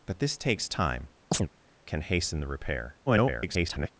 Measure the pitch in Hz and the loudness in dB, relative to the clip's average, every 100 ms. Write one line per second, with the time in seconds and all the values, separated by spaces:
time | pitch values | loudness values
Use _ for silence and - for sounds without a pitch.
0 | - 92 143 - - 104 - - 82 62 | -8 -2 -2 0 0 0 -2 0 0 0
1 | 65 - _ - 82 _ _ _ - 80 | -8 -18 _ 0 0 _ _ _ -6 -6
2 | 80 87 - 80 69 69 - 65 58 - | 0 0 0 -4 -4 -4 -4 -4 -4 -6
3 | - 110 120 60 85 90 85 - 76 | 2 4 4 2 -2 0 0 -2 -4